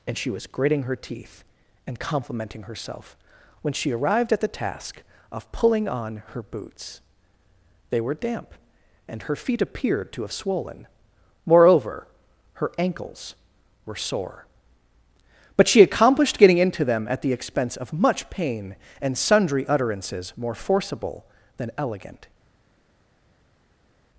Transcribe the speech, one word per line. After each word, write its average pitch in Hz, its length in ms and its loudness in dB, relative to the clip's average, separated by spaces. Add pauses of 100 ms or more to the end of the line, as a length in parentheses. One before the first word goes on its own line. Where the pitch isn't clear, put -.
And 117 100 -6
she - 120 -6
was 98 180 -8
gritting 143 360 0
her 127 120 -4
teeth - 480 -14 (440)
and 120 140 -10
complimenting 113 640 -6
herself - 540 -14 (440)
when 143 120 -4
she - 180 -4
arrived 185 420 0
at 208 80 2
the 214 60 -2
task - 560 -8 (300)
of - 180 -12
pulling 220 380 0
on 110 400 -6
her 120 140 -10
boots. - 580 -14 (920)
They 117 100 0
were 127 140 -4
damp 233 400 -8 (520)
and - 160 -12
her 151 120 -4
feet - 260 -4
appeared 147 520 -2
to 117 100 -8
have 101 100 -8
swollen. 151 540 -6 (600)
Moreover, 165 600 6 (480)
her - 220 -4
ankles - 580 -6 (500)
were 107 120 -10
sore. - 480 -6 (1120)
But 196 100 6
she 233 140 8
accomplished 262 580 6
getting 185 200 8
into 180 260 2
them 113 240 0
at 135 140 -4
the 135 100 0
expense 123 420 -4
of - 180 -10
much 196 360 0
pain 110 480 -6 (240)
and 135 160 -2
sundry 151 500 4
utterances 107 680 -2
more 117 180 -6
forcible 107 680 -4 (320)
than 113 200 -6
elegant. 117 520 -8 (1900)